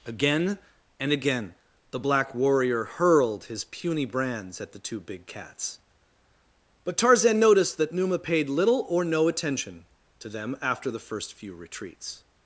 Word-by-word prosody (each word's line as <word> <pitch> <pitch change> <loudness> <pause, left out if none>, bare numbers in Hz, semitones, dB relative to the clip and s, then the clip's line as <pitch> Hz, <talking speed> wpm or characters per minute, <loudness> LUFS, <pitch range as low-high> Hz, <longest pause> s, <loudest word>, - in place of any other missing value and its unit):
Again 145 - 0 0.4
and 135 +1 -2
again 130 -10 -1 0.4
the 130 - -6
black 135 0 +1
warrior 125 -2 +1
hurled 150 - +3
his 110 -3 -7
puny 160 -5 -4
brands 120 -8 -5
at - - -11
the - - -18
two - - -8
big - - -14
cats; - - -9 1.1
but 180 0 -6
Tarzan 235 -2 +6
noticed 210 -5 +5
that 155 0 -1
Numa 185 0 0
paid 160 -4 -1
little 195 - +2
or 175 +1 +1
no 160 -1 +2
attention 135 - -3 0.3
to - - -14
them 110 +4 -8
after 130 0 -2
the 115 - -7
first 110 -2 -9
few 100 -3 -14
retreats. 85 -1 -12
140 Hz, 155 wpm, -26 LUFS, 115-170 Hz, 1.1 s, Tarzan